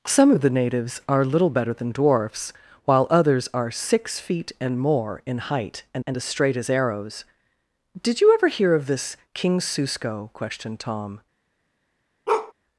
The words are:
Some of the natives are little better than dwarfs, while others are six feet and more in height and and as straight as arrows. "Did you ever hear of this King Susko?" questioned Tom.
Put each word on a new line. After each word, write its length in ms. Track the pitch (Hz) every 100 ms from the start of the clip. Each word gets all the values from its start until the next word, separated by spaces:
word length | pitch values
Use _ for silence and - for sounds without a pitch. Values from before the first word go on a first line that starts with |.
Some 260 | - - 277
of 100 | 208
the 80 | 139
natives 500 | 127 123 123 117 - -
are 160 | 139
little 280 | 135 156 180
better 220 | 123 117
than 180 | 117 120
dwarfs, 600 | 117 147 127 107 - - - - -
while 200 | - 135 135
others 360 | 165 151 131 -
are 160 | 123 120
six 500 | - - 226 - -
feet 320 | - 175 - -
and 200 | 131 123
more 420 | 139 143 107 92 -
in 100 | 123
height 460 | - 143 104 - _
and 100 | 131 127
and 100 |
as 80 | 135
straight 320 | - - 139
as 140 | 127 117
arrows. 560 | 131 123 104 104 - - _ _ _ _ _ _ -
"Did 220 | 233 240
you 100 | 415
ever 140 | 440 349
hear 260 | - 185
of 100 | 160
this 320 | 139 131 - - _
King 260 | - 180 180
Susko?" 720 | - - 135 - 123 107 107
questioned 440 | - 101 - 117 110
Tom. 420 | - 110 104 104 _ _ _ _ _ _ _ _ _ _ - 440 - _ _